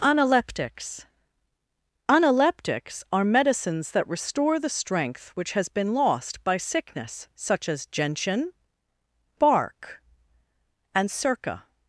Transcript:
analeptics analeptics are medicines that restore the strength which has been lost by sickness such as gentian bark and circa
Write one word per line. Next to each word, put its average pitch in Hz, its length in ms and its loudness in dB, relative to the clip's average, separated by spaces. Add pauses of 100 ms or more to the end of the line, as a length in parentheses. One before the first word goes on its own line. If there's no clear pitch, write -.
analeptics 262 1040 0 (1040)
analeptics 277 920 2 (100)
are 190 100 2
medicines 208 680 2
that - 160 2
restore 294 520 0
the 294 100 -2
strength - 640 -4
which 180 180 -6
has 190 160 0
been 202 260 -2
lost 220 520 0
by 185 100 2
sickness - 800 -6
such - 320 -2
as 151 180 -4
gentian 190 680 -2 (840)
bark - 600 2 (960)
and 196 160 0
circa - 520 -4 (240)